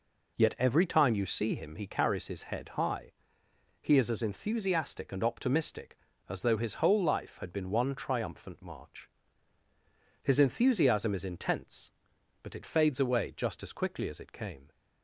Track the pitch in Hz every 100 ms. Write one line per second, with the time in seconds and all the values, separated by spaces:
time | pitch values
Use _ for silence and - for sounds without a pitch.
0 | _ _ _ - 110 - 127 139 190 160
1 | 139 107 95 - 220 139 76 78 101 -
2 | 143 98 - 90 - 90 65 - 165 87
3 | 60 _ _ _ _ _ _ _ - 143
4 | 113 110 110 - 208 226 190 170 143 -
5 | - 95 113 - - 151 - - - -
6 | _ _ - 98 120 110 110 - 170 214
7 | 170 104 71 - 90 98 92 107 131 135
8 | - 123 95 87 - 85 92 71 69 -
9 | - _ _ _ _ _ _ _ _ _
10 | _ _ - 131 139 - 254 226 139 107
11 | 107 98 95 87 - 165 67 - - _
12 | _ _ _ _ - 95 - 165 156 131
13 | 127 123 78 - 117 - 95 - - -
14 | 95 76 69 - 104 69 69 _ _ _